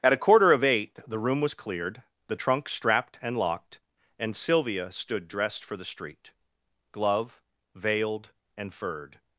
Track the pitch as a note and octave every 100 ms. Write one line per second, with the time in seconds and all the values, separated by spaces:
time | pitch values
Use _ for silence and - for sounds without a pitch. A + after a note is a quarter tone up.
0 | C3 C3+ - A3 F#3+ C#3 C3+ A2+ G#2+ -
1 | - A2 A#2 C#3 D3 - A2 F2+ F2 A2
2 | _ _ - G#2+ - C3 - - A#2 A2
3 | - - A#2+ A#2+ F2 F2 _ - _ _
4 | _ _ A2 G#2+ - E3 B2+ F#2+ F2+ -
5 | - G#2+ E2+ G2+ G#2 - - G2+ F#2 -
6 | D#2+ D2 - _ _ _ _ _ _ G#2
7 | G#2 G2+ A#2 _ _ _ _ F#2 G#2+ G#2+
8 | A2 G#2+ G#2+ _ _ - G2+ - F#2+ D#2
9 | D2 - _